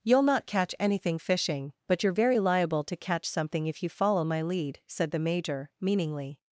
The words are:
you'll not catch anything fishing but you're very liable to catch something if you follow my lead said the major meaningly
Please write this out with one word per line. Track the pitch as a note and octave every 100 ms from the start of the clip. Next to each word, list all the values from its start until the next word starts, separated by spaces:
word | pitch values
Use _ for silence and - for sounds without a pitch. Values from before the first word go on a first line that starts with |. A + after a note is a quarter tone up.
you'll | G#3+ B3+
not | C#4 C4+ -
catch | G3+ F#3 -
anything | G#3 G3+ F3+ E3
fishing | - F#3 - C#3+ C#3 - -
but | -
you're | G3
very | F3+ A#3+ B3
liable | F#3+ F3+ F3 D#3
to | D3
catch | E3+ - E3+ -
something | - D#3 E3 D#3
if | -
you | E3+
follow | - G3+ G3
my | D#3+ D#3+
lead | D#3+ F#3 D3 C3 _
said | - D#3+
the | D#3+
major | D#3+ F3 D#3+ C#3 C#3+ _
meaningly | F#3 G3+ D#3 D3 C#3 C#3+ _ _